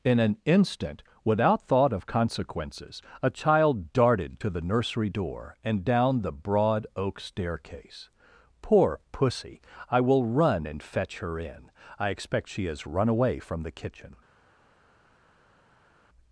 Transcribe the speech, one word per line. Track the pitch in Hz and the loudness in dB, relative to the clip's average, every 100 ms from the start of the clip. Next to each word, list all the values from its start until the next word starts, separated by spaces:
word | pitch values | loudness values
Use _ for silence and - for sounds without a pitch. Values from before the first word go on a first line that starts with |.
In | 127 120 | 2 4
an | 110 104 | 4 2
instant, | - 185 185 - 78 76 - _ | 2 4 4 0 -10 -10 -20 _
without | 113 107 139 208 | 0 2 2 2
thought | - 127 139 | 2 4 4
of | 98 | 0
consequences, | - 120 117 - 90 87 73 - 107 - - - | -2 0 0 -2 -6 -6 -8 -10 -16 -18 -20 -4
a | 131 | -4
child | - 156 156 156 117 80 | -2 2 4 4 0 -2
darted | - 120 110 73 65 | 4 4 4 -2 -6
to | 107 | -6
the | 85 | -4
nursery | 82 113 117 123 107 | -2 -2 -2 -4 -4
door | 101 85 60 55 - | -2 -6 -8 -14 -10
and | 113 107 | -4 -2
down | 87 120 127 131 | 0 2 2 0
the | 92 | -2
broad | 71 101 104 107 107 110 | -6 0 2 2 0 -4
oak | - 98 - | -6 -6 -6
staircase. | - - 87 80 - 80 - - - _ _ _ _ _ | -12 -6 -6 -6 -10 -18 -16 -20 -20 _ _ _ _ _
"Poor | - 208 117 73 _ | 2 4 4 0 _
pussy, | - 131 - - - - - - | 0 0 0 -14 -20 -20 -20 0
I | 123 | 2
will | 127 135 | 4 4
run | 117 123 165 95 | 2 2 2 0
and | 76 76 | -4 -10
fetch | - - 95 - | -6 -6 -6 -8
her | 87 82 | -6 -6
in. | 80 - - _ - - | -8 -12 -20 _ -20 -8
I | 101 | -6
expect | 95 - 113 - | -6 -4 -6 -4
she | - | -6
has | 92 73 | -6 -6
run | 78 80 113 | -6 0 0
away | 113 127 69 | 2 0 -2
from | - 85 | -8 -8
the | 80 | -8
kitchen." | - - - - - _ _ _ _ _ _ _ _ _ _ _ _ _ _ _ _ _ _ _ _ _ | -10 -14 -14 -20 -20 _ _ _ _ _ _ _ _ _ _ _ _ _ _ _ _ _ _ _ _ _